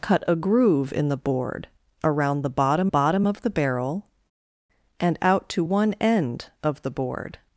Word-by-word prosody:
Cut 180 -5 +2
a 170 - +4
groove 190 - +3
in 145 0 -1
the 140 - -1
board 130 -1 -4 0.4
around 145 -2 +1
the 145 - -2
bottom 140 +8 +1
bottom 160 +4 +3
of 205 0 -1
the 240 - -1
barrel 140 - -2 0.9
and 175 -2 +1
out 185 +1 +3
to 175 - 0
one 200 +5 +1
end 205 - 0
of 150 -1 -2
the 135 - -5
board. 130 0 -6
155 Hz, 165 wpm, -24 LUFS, 140-195 Hz, 0.9 s, a